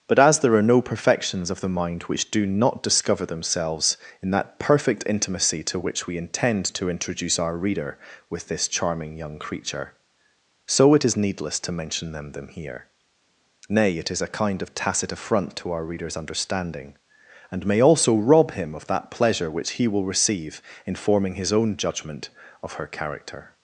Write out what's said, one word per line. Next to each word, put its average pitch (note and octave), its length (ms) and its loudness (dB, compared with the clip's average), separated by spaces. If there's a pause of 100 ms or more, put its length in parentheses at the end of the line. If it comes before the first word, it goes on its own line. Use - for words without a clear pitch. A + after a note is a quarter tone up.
But A#2+ 120 6
as D3+ 200 8
there A#2+ 160 6
are G#2 80 6
no A#2+ 180 6
perfections A2 680 0
of F#2 120 -6
the F#2+ 80 -4
mind F2 340 -4
which - 280 -4
do G#2+ 140 2
not G2 380 0
discover G2+ 420 0
themselves D#2+ 720 -2 (240)
in F#2+ 100 -2
that - 260 -2
perfect C#3+ 480 2
intimacy F#2 580 -2
to - 160 -4
which - 260 -6
we F2 120 -6
intend F#2+ 560 -2
to F2+ 160 -2
introduce F2 480 -4
our E2+ 180 -2
reader E2+ 420 -4 (300)
with E2+ 200 -8
this - 180 -4
charming D#2+ 500 -4
young D2+ 220 -10
creature, - 560 -8 (720)
so C#3+ 280 8
it C#3+ 100 4
is A#2 120 2
needless G2 440 -2
to - 120 -8
mention E2 400 -8
them D2 200 -12
them C#2+ 160 -12
here: C#2 400 -12 (800)
nay, G2+ 300 2
it D#2+ 120 -6
is F#2 120 -4
a E2+ 120 -6
kind G2 280 -2
of - 120 -10
tacit - 380 -4
affront F2+ 440 -2
to - 140 -8
our E2 140 -4
reader's E2 320 -8
understanding, D#2+ 800 -6 (540)
and F#2+ 160 -6
may G#2 160 4
also C3+ 340 6
rob C3+ 360 6
him D#2 220 -6
of D2+ 120 -12
that - 240 -4
pleasure G#2+ 400 0
which D#2 220 -4
he B2 140 0
will G2+ 200 0
receive F#2 560 -2 (240)
in F#2 100 -4
forming G2 380 2
his F#2 180 -2
own A2 240 2
judgment D#2 540 -6 (320)
of - 120 -10
her D2+ 120 -8
character. - 760 -10